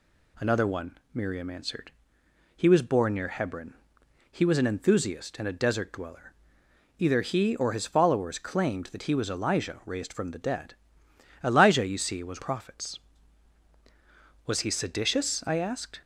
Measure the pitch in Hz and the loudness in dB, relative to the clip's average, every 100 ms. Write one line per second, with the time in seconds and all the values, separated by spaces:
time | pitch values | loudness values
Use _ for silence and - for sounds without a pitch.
0 | _ _ _ - 110 117 107 92 87 - | _ _ _ -4 0 2 2 0 -6 -14
1 | _ 131 98 92 87 90 - - - _ | _ -6 -4 -4 -8 -8 -10 -12 -16 _
2 | _ _ _ _ _ _ 170 175 120 127 | _ _ _ _ _ _ 4 4 6 4
3 | 113 101 90 - 98 82 80 - _ _ | 4 0 -4 -4 -6 -6 -12 -20 _ _
4 | _ _ _ - 175 151 123 101 - 208 | _ _ _ 0 2 4 2 2 4 4
5 | 101 80 - - 104 90 120 110 95 - | 2 -6 -12 -8 -8 0 0 0 -6 -10
6 | 85 85 - _ _ _ _ _ _ _ | -12 -14 -20 _ _ _ _ _ _ _
7 | 170 127 - 180 208 233 123 107 - 151 | 2 2 2 0 2 0 -2 -2 0 4
8 | 175 117 87 - - 185 175 95 90 104 | 4 4 -2 -10 -4 -2 0 -2 -8 -8
9 | - 143 98 90 117 185 - - - 92 | -2 0 0 -2 0 0 -2 -10 -8 -8
10 | 92 - 92 82 131 107 - - _ _ | -6 -8 -8 -4 -4 -4 -8 -20 _ _
11 | _ _ _ - 127 123 208 143 95 98 | _ _ _ -6 2 6 8 6 0 -4
12 | - 90 87 90 - 127 - - - - | -6 -6 -8 -10 -6 -8 -8 -14 -14 -14
13 | _ _ _ _ _ _ _ _ - _ | _ _ _ _ _ _ _ _ -20 _
14 | _ - - _ - 107 110 - 98 104 | _ -20 -20 _ -4 -4 -2 -4 -4 -2
15 | - 277 285 - - 165 185 254 - - | 0 0 -2 -6 -4 -2 -2 -6 -10 -16